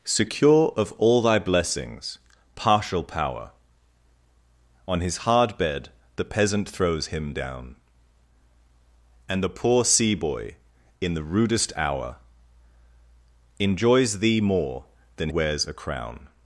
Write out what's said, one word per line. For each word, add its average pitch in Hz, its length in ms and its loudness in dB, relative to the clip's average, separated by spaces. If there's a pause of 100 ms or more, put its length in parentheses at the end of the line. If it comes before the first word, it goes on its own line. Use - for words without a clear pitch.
Secure 151 720 2
of 107 220 -2
all 117 240 4
thy 110 180 4
blessings, 76 760 -2 (380)
partial 104 480 0
Power! 65 480 -6 (1400)
On 90 120 0
his 87 180 -2
hard 117 400 2
bed 71 320 -2 (260)
the 95 100 -4
peasant 104 420 0
throws 85 400 -2
him 76 260 -8
down; 64 420 -10 (1500)
And 95 140 0
the 95 60 0
poor 120 360 2
sea 110 300 4
boy, 67 400 -6 (440)
in 87 140 -2
the 80 100 -4
rudest 104 520 0
hour, 67 420 -4 (1400)
Enjoys 104 600 2
thee 110 220 4
more 80 440 0 (320)
than 78 120 -2
wears 78 360 0
a 76 80 -12
crown. 64 540 -10 (180)